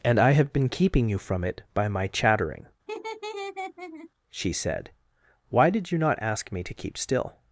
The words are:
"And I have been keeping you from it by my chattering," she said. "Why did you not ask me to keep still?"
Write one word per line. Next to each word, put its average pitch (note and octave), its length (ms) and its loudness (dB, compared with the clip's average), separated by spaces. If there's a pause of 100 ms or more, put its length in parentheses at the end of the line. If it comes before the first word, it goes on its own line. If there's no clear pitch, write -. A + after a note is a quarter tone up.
"And A#2+ 160 4
I B2 120 6
have C#3+ 200 4
been C3+ 160 2
keeping C3 420 2
you G2 100 0
from F#2 240 -2
it F2+ 180 -4 (140)
by G#2 120 2
my G2 200 -2
chattering," F#2+ 580 2 (1600)
she - 240 -4
said. - 380 -4 (580)
"Why C3+ 220 4
did G3 200 -4
you F3 60 0
not D#3 240 2
ask G#2+ 320 -4
me F2+ 100 -4
to - 120 -8
keep - 200 -8
still?" - 440 -2 (120)